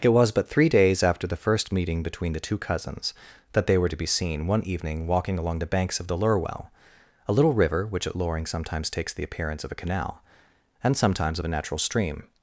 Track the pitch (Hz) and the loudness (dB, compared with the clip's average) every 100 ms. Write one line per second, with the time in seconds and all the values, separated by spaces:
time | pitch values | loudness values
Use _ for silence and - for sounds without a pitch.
0 | 123 117 117 104 - - 156 113 95 95 | 6 6 6 2 0 2 6 6 6 6
1 | 90 87 90 101 - 110 - 95 85 82 | 2 2 -4 -2 0 0 0 -2 0 -2
2 | 82 - 85 78 - 107 - 82 - - | -4 -4 -4 -4 -4 -4 -2 -4 -4 -8
3 | - - - - _ 107 95 92 90 - | -10 -10 -20 -20 _ 0 4 4 2 -2
4 | 82 - 90 76 82 110 - 87 80 78 | -2 -2 -2 -2 0 0 0 -6 -4 -6
5 | 82 90 95 92 85 82 85 95 92 - | 0 0 0 -2 -2 -4 -2 0 0 -4
6 | 87 87 107 104 - - - _ - _ | -4 0 2 2 -2 -8 -14 _ -20 _
7 | _ _ - 104 156 117 80 82 107 92 | _ _ 0 2 4 4 2 2 -2 -4
8 | - 92 87 80 80 82 82 80 78 - | -4 -2 -2 -2 -4 -6 -4 -4 -4 -6
9 | 82 - 78 - 80 78 69 - 85 92 | -6 -8 -8 -6 -6 -6 -8 -8 -4 -4
10 | - - _ _ _ _ _ _ 127 139 | -4 -10 _ _ _ _ _ _ 0 2
11 | 104 92 80 80 82 78 - 76 - 117 | 2 2 -2 -2 -4 -4 -4 -4 -2 -2
12 | 87 71 - _ | -2 -6 -14 _